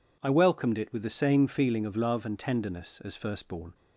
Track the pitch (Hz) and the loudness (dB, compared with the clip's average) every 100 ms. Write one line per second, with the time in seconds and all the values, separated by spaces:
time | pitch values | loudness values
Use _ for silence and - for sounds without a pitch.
0 | _ _ 139 143 180 - 123 107 107 117 | _ _ 0 6 6 4 0 0 -2 -6
1 | 110 - 143 143 135 - 131 113 107 101 | -6 0 4 4 4 2 0 2 -2 0
2 | 117 117 110 104 - 120 104 87 87 - | 0 0 -4 -6 -2 -2 -2 -8 -10 -12
3 | 101 - 110 104 - 90 85 - _ | -12 -8 -6 -6 -8 -10 -10 -18 _